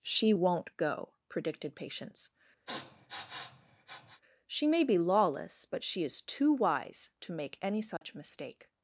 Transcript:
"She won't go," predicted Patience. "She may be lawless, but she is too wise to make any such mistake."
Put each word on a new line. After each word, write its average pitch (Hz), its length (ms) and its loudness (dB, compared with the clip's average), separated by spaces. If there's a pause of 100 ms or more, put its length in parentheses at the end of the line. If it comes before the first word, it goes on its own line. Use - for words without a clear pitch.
"She - 300 4
won't 175 460 2
go," - 380 -2 (120)
predicted 156 480 -6
Patience. - 560 -10 (2250)
"She - 220 2
may 330 160 6
be 226 120 6
lawless, 170 680 2
but - 200 -6
she - 200 -2
is - 180 -2
too 294 320 2
wise 180 560 0 (120)
to - 120 -8
make 147 260 -6
any 202 220 -2
such - 320 -8
mistake." - 560 -12 (140)